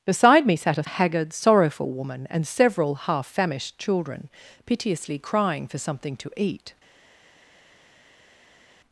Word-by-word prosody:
Beside 240 Hz, -, +7 dB
me 180 Hz, -, +4 dB
sat 160 Hz, -1 st, -1 dB
a -, -, -2 dB
haggard, 170 Hz, -3 st, -1 dB
sorrowful 190 Hz, -6 st, +3 dB
woman 130 Hz, +1 st, -9 dB
and 165 Hz, -2 st, -3 dB
several 175 Hz, -, +2 dB
half 140 Hz, -1 st, -3 dB
famished 160 Hz, -7 st, -4 dB
children 170 Hz, -8 st, -4 dB, 0.4 s
piteously 185 Hz, -11 st, -3 dB
crying 195 Hz, 0 st, -2 dB
for 150 Hz, -, -10 dB
something 140 Hz, 0 st, -7 dB
to 105 Hz, -, -12 dB
eat. 195 Hz, -3 st, -5 dB
165 Hz, 120 wpm, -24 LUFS, 145-195 Hz, 0.4 s, Beside